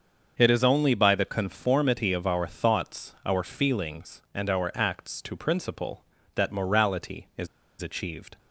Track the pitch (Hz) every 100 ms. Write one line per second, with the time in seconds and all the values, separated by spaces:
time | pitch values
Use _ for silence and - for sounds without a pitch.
0 | _ _ _ - 120 120 123 143 147 113
1 | 101 98 95 - 95 - 123 135 143 117
2 | 101 90 92 90 87 - 117 104 - -
3 | - - 98 95 90 - 139 117 80 76
4 | - - _ 98 98 95 87 - 104 87
5 | - - - 92 - 180 - - - -
6 | _ _ _ - 98 101 92 104 107 92
7 | - 82 - - 90 _ _ - - -
8 | 90 80 - - _